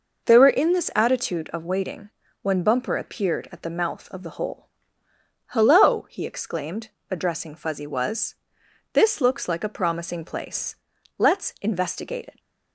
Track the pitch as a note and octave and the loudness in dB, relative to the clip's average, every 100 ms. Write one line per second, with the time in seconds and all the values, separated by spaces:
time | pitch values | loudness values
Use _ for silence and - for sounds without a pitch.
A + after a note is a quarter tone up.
0 | _ _ - A#3 C4+ - D#4+ F4+ - - | _ _ 6 8 8 6 0 0 0 0
1 | A#3 B3+ - F3 D#3 E3 E3 F#3+ D#3 F2 | 0 0 -2 -4 -6 -8 -4 -4 -4 -8
2 | G#3 _ _ _ G3+ F#3+ F3 B3 - C3+ | -16 _ _ _ 0 2 2 2 0 -4
3 | - - F#3+ D3 - - E3+ E3+ F3 - | -4 -4 -2 -2 -6 -10 -8 -4 -4 -6
4 | - F#3 G3 - D#3 - _ _ _ _ | -12 -12 -10 -6 -6 -6 _ _ _ _
5 | _ _ _ _ _ B3 A3 E4+ C#4+ - | _ _ _ _ _ 2 6 6 6 2
6 | - - D#3 - - E3 D3 G3+ A3 _ | -6 -8 -8 -6 -6 -6 -4 -8 -10 _
7 | _ E3+ F3+ D#3+ E3 D#3 D#3+ C#3+ D3 C3+ | _ -4 -2 -4 -10 -6 -6 -6 -6 -2
8 | B2+ - - - _ _ _ _ _ C4+ | -2 -2 -4 -8 _ _ _ _ _ 2
9 | G#4+ - B3 B3 - E3 G#3+ - F3 E3 | 2 4 0 0 -4 -2 -4 -2 -2 -2
10 | E3 E3+ D#3+ C#3 - - - - _ _ | -4 -6 -6 -8 -6 -4 -4 -6 _ _
11 | _ - A#3 G4+ - - - F3 F3+ - | _ 2 2 2 -4 -4 -4 -2 -2 -4
12 | - A2 - _ _ _ _ | -6 -8 -10 _ _ _ _